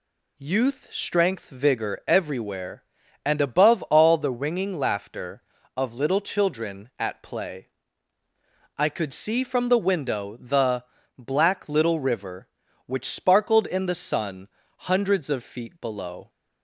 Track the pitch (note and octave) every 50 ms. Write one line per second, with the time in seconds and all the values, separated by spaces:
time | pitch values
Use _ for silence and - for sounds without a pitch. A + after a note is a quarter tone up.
0 | _ _ _ _ _ _ _ _ C#3 C#3+ F3+ G#3+ B3 C#4 - - - - - -
1 | - - - F3 E3+ F#3 F#3+ - - - C#3 B2+ C3 D3 C3+ A2 A2 G#2 G2 -
2 | _ - E3 F#3+ E3+ D3+ D3 B2 A2 G2+ G2 F#2 F#2 F#2 G2+ - _ _ _ _
3 | _ _ _ _ _ C#3+ D3+ D3 D3 B2 A#2 F3 F#3+ A3+ A#3 G3 - - D3+ D#3
4 | D#3+ E3 E3 D#3 C#3+ C#3 B2 A#2 C3+ D3+ E3+ F#3 G3 G3+ F#3+ D3+ C3+ A#2+ G#2 G2+
5 | - - - G#2 F#2 F2+ F#2+ A2 _ _ _ _ _ _ _ B2+ C3+ A#2+ A#2 A#2+
6 | C#3+ D#3+ F#3 G3+ G3+ - - G#3 G3+ F#3+ C#3 A2 A2+ G#2 G2 G2 G#2 B2 _ -
7 | A#2 G#2+ - _ - - B2+ A2+ G2+ F2+ F#2 F#2+ - _ _ _ _ _ _ _
8 | _ _ _ _ _ _ _ _ _ _ _ _ _ _ _ - D3 D#3 - -
9 | E3 C#3+ - - - G#3 A3+ B3 C4 - - B3+ B3 B3 A#3+ A#3 F3 F3+ F#3 E3
10 | C3+ A#2+ A2+ G#2 G2+ G2+ A2 B2 B2+ A#2+ C#3 C#3 C3+ B2+ B2 B2 _ _ _ _
11 | _ _ _ - A#2+ - C3+ C#3+ D#3+ F3+ G3 - - - D3 D3+ D#3+ E3+ E3 D#3+
12 | C3 C3 A#2+ G2 G2+ F#2 F2+ F#2 A2+ _ _ _ _ _ _ _ _ - B2+ C3
13 | - - - - _ F#3+ F3+ G#3+ G3+ - A3 A3 F#3 - - F#3+ F#3+ F3+ F3+ -
14 | - - D3 A#2+ G#2+ G2+ F#2+ F#2 F#2+ _ _ _ _ _ _ _ - - F#3 G3
15 | G3+ F#3 G3+ F#3 C#3 - C#3+ B2+ - - - B2+ A#2 A2+ _ _ - A#2 G#2+ G2+
16 | F#2 F2 F2+ F#2 G2 A2 _ _ _ _ _ _